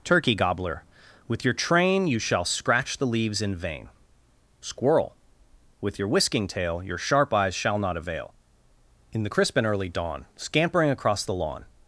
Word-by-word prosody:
Turkey 165 -9 +4
gobbler, 90 -2 -1 0.4
with 115 +1 -4
your 125 - +4
train, 185 +5 +3
You 120 -7 +1
shall - - 0
scratch - - +1
the 135 - -1
leaves 110 -3 0
in 100 -2 -3
vain; 85 -4 -8 0.7
Squirrel, - - +1 0.6
with 100 0 -5
your 100 - -2
whisking 110 - +3
tail, 85 -1 -4
Your 90 -2 -6
sharp 140 +2 +2
eyes 100 -4 +2
shall 105 +2 0
not 90 -4 -2
avail; 85 0 -8 0.8
In 110 - -3
the 105 - -4
crisp 190 - +1
and 110 - +4
early 100 -3 -1
dawn, 85 -1 -6
Scampering 160 -1 +2
across 105 -6 0
the - - -4
lawn. 90 - -5
105 Hz, 165 wpm, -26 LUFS, 90-140 Hz, 0.8 s, Turkey